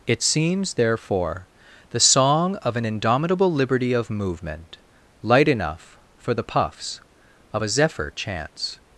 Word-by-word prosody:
It 115 -3 0
seems, 180 +4 +1
therefore, 95 -6 -2 0.4
the 120 - -4
song 150 - +6
of 120 -8 -4
an 120 -1 -3
indomitable 130 - +1
liberty 130 -4 0
of 120 -1 -2
movement, 85 -6 -8 0.4
light 125 +7 +5
enough 85 - -3 0.2
for - - -4
the - - -4
puffs - - -4 0.5
of 105 0 -3
a 110 - -3
zephyr 155 +8 0
chance. - - -7
120 Hz, 135 wpm, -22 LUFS, 105-150 Hz, 0.5 s, song